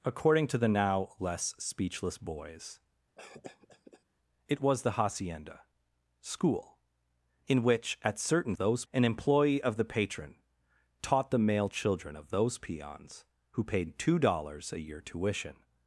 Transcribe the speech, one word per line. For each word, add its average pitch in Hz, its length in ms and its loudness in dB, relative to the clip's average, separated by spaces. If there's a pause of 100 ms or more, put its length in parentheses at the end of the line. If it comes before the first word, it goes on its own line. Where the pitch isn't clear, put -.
According 156 440 2
to - 100 -2
the 117 100 4
now 98 420 2 (100)
less 87 400 -4
speechless - 580 -4
boys, 80 640 -12 (1700)
it 143 140 -2
was 135 220 2
the 113 80 2
hacienda" 87 720 -2 (600)
school," - 560 -2 (680)
in 127 160 4
which 117 400 2
at 107 160 0
certain 156 380 0
those 110 260 0 (100)
an 127 100 4
employee 143 580 2
of 117 140 0
the 113 80 0
patron" 101 520 -4 (680)
taught 135 300 2
the 127 60 2
male 107 300 4
children 85 480 -2
of 76 140 -18
those 110 260 2
peons 76 680 -12 (260)
who 110 120 -2
paid 87 340 -2
two 170 200 2
dollars 78 540 0
a 87 80 -8
year 78 220 -12
tuition. 98 640 -4 (220)